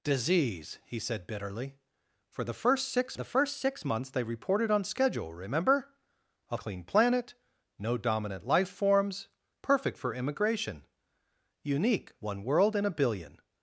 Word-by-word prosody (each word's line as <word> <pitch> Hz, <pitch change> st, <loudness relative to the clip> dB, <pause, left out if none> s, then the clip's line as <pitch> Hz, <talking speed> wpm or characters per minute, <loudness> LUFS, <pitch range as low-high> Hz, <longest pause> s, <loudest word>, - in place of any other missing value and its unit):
"Disease," 135 Hz, -, +1 dB
he 120 Hz, -, -7 dB
said 110 Hz, -4 st, -4 dB
bitterly. 110 Hz, +6 st, -6 dB, 0.5 s
"For 125 Hz, -, -5 dB
the 115 Hz, 0 st, -5 dB
first 265 Hz, +2 st, +2 dB
six 255 Hz, 0 st, -1 dB
the -, -, -6 dB
first 285 Hz, +3 st, +1 dB
six 270 Hz, 0 st, -2 dB
months 125 Hz, +4 st, -2 dB
they 125 Hz, -2 st, -1 dB
reported 190 Hz, -, 0 dB
on 210 Hz, -1 st, +3 dB
schedule, 250 Hz, -, 0 dB
remember? 170 Hz, -, +1 dB, 0.6 s
A 120 Hz, -, -1 dB
clean 100 Hz, -5 st, -7 dB
planet, 245 Hz, -, +3 dB, 0.4 s
no 115 Hz, +4 st, -1 dB
dominant 110 Hz, -4 st, -2 dB
life 180 Hz, +9 st, +3 dB
forms, 200 Hz, 0 st, +2 dB, 0.3 s
perfect 275 Hz, -1 st, +2 dB
for 125 Hz, -2 st, -3 dB
immigration; 140 Hz, -, -1 dB, 0.8 s
unique, 170 Hz, -, 0 dB
one 100 Hz, -2 st, -6 dB
world 195 Hz, -, +4 dB
in 205 Hz, -, +1 dB
a 205 Hz, -, +2 dB
billion. 115 Hz, -, -2 dB
145 Hz, 145 wpm, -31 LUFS, -, 0.8 s, world